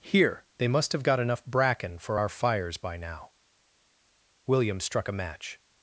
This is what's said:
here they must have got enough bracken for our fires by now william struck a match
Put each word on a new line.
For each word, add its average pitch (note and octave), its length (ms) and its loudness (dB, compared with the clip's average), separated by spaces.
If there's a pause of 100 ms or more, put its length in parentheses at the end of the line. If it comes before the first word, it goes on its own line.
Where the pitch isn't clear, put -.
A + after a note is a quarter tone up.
here D#3+ 440 2 (120)
they B2 100 2
must C#3 240 2
have C#3+ 120 -2
got C3 160 4
enough A#2+ 260 -2
bracken B2 540 0
for G#2+ 200 -2
our G#2 120 2
fires F#2+ 480 -2
by F2 200 -8
now E2 340 -10 (1160)
william A2 340 2
struck - 280 -2
a G#2 40 -4
match F2+ 480 -8 (220)